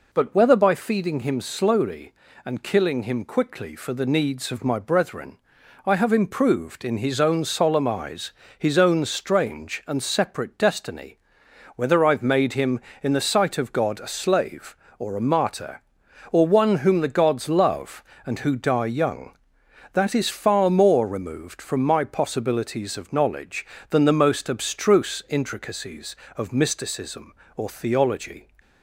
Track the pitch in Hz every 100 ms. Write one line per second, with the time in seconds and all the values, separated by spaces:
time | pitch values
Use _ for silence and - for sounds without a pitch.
0 | _ - 135 190 240 240 196 170 - 208
1 | 175 147 131 131 - - 196 226 120 76
2 | 69 _ _ - - 123 - 202 180 131
3 | 107 123 98 - 247 - 87 78 - 127
4 | 131 156 143 131 - 123 131 113 101 175
5 | 170 87 69 - _ _ - - - 190
6 | 226 220 190 - 269 - 80 - 127 110
7 | 135 131 156 165 151 - 160 156 131 104
8 | 73 80 - _ - - 156 147 180 165
9 | 147 - - 196 127 76 78 - - 143
10 | - - 180 - 113 _ 214 - - 78
11 | 67 _ _ _ _ - - - 123 170
12 | 156 147 123 135 135 135 135 123 - -
13 | 139 139 - 214 190 - 123 127 107 104
14 | - - - 185 - 71 - - _ _
15 | 104 101 120 160 123 - 76 65 _ _
16 | _ - - 170 165 214 214 180 160 185
17 | 151 175 160 135 - 165 170 73 67 -
18 | _ - - 113 147 131 139 123 117 120
19 | 156 64 65 _ _ _ _ _ - 185
20 | 196 233 190 - 214 202 185 185 202 147
21 | 107 98 87 80 87 - - 139 139 160
22 | 143 - 147 135 120 117 110 117 101 -
23 | 90 143 139 71 69 - - - - 156
24 | 147 151 147 139 - 123 - - - 196
25 | - - - 143 131 110 - - 95 80
26 | - - - - 104 123 147 - 120 -
27 | 85 - - _ _ - 107 - 117 123
28 | 135 101 - - _ _ _ _